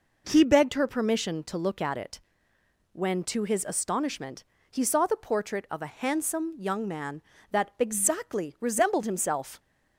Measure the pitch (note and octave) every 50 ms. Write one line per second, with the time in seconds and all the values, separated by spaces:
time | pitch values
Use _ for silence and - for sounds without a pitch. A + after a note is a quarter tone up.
0 | _ _ _ _ _ - - D#4 D#4+ B3 C#4+ C#4+ D4 B3+ - C4+ C#4 B3+ - B3
1 | A3 G#3+ A3+ A3 - F#3+ E3 D#3+ D3+ - - E3+ E3 F#3+ G3+ - E3+ C#3+ C#3 B2
2 | G2+ - - - _ _ _ _ _ _ _ _ _ _ _ _ _ _ _ E3+
3 | F#3 F#3 F#3 F#3 F3 - - A#3 G#3 G3 A3 F#3+ - - F#3+ - - - F3 A#3+
4 | D4+ C#4 - - C#3 C3+ B2+ - - _ _ _ _ _ - C4 B3+ - - D4+
5 | E4+ F#4 A4 - - - A#3 G#3 G#3 - G#3+ G3 - _ - D3+ D#3 D3+ - -
6 | - C4 D4 D#4+ D4+ - - D#4+ D#4+ E4 E4 B3+ F#3 G3 G3 G#3+ A3+ G3+ E3+ D3+
7 | D3 C#3 C#3+ D#3+ _ _ - - - _ - G#3 G3+ G3+ _ - A#3+ A3 A3 G3+
8 | G3 - D#4 G4+ A#4+ _ - G#3 E3+ D3 - _ A#3 A#3+ A3 A3 E4+ G4+ G#4 D#4
9 | G#3+ A3+ F#3+ F3+ - E3+ D3+ C#3 C3+ - - - _ _ _ _ _ _ _